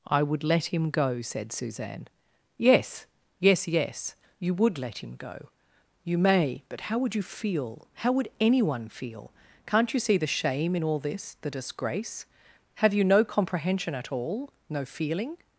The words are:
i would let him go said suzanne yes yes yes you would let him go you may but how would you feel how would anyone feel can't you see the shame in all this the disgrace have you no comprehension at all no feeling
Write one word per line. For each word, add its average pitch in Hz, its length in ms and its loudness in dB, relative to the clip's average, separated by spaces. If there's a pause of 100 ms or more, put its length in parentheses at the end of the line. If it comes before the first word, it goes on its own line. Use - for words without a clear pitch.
i 147 160 2
would 147 200 -2
let 156 300 0
him 160 160 0
go 131 320 0
said 110 300 -8
suzanne 110 560 -8 (500)
yes 226 480 4 (340)
yes 185 280 4
yes - 480 -4 (240)
you 180 140 -2
would 190 240 2
let 127 220 -8
him 123 160 -12
go - 340 -14 (540)
you 170 140 0
may 175 520 4
but - 120 -10
how 220 160 -4
would 247 160 -2
you 214 80 -2
feel 151 720 -6
how - 180 0
would 262 180 0 (100)
anyone 190 500 2
feel 113 420 -12 (360)
can't 233 260 2
you 262 60 2
see 202 180 4
the 156 80 2
shame 151 500 0
in 170 100 0
all 156 160 0
this 147 420 -6
the 143 80 -4
disgrace 135 760 -6 (500)
have 208 180 4
you 202 100 4
no 196 200 6
comprehension 180 720 0
at 127 180 -8
all 160 400 -4 (180)
no 143 160 -4
feeling 185 500 -4 (220)